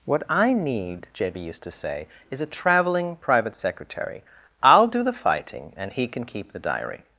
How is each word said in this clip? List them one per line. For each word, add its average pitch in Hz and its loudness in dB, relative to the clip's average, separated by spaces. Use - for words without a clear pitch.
"What 151 0
I 208 2
need," 110 -2
J. 95 -2
B. 90 -10
used 82 -10
to 87 -10
say, 73 -8
"is 135 -8
a 156 -4
traveling 175 0
private 113 2
secretary. - -6
I'll 175 8
do 240 -2
the 247 0
fighting 76 -2
and 98 -8
he 123 -2
can 120 -8
keep - -10
the 95 -12
diary." 58 -6